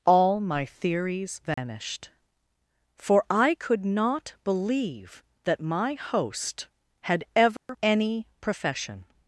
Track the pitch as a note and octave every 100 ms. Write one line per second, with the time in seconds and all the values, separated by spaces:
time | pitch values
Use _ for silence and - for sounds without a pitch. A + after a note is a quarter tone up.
0 | - F3+ F#3 G#3 G3+ C#3+ C#3 _ F3+ E3+
1 | F3+ F#3 F#3+ - - C#3+ B2 A2 - -
2 | - _ _ _ _ _ _ _ _ _
3 | - G3+ - G3+ C4 E4+ - A3+ G3 G3+
4 | A3+ D4 - - G3 F#3+ G3+ C4+ A3 A#2
5 | F#2 - _ _ - D#3 D#3 E3+ A#3+ D4
6 | - A3 A#2+ - - - - _ _ _
7 | - F3 - - A#3 G#3+ - C4 G#3+ G#3+
8 | A3 A3+ A3 _ - G3 D#3 C3 - G2+
9 | F#2 _